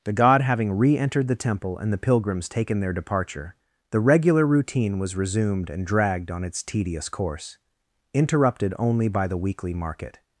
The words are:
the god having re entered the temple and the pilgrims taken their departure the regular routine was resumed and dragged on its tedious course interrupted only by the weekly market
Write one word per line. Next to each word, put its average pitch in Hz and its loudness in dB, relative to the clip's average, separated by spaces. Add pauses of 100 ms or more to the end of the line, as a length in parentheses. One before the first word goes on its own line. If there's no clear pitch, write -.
the 107 -4
god 123 6
having 117 0
re 127 4
entered 135 0
the 127 0
temple 98 -4
and 107 -2
the 98 -2
pilgrims 101 0
taken 110 -2
their 92 -2
departure 90 -6 (360)
the 110 2
regular 156 4
routine 131 2
was 95 -4
resumed 95 0
and 90 -6
dragged 92 0
on 87 -6
its 87 -8
tedious 87 -4
course - -8 (520)
interrupted 135 2
only 117 2
by 98 0
the 90 -4
weekly 90 -4
market 80 -8 (180)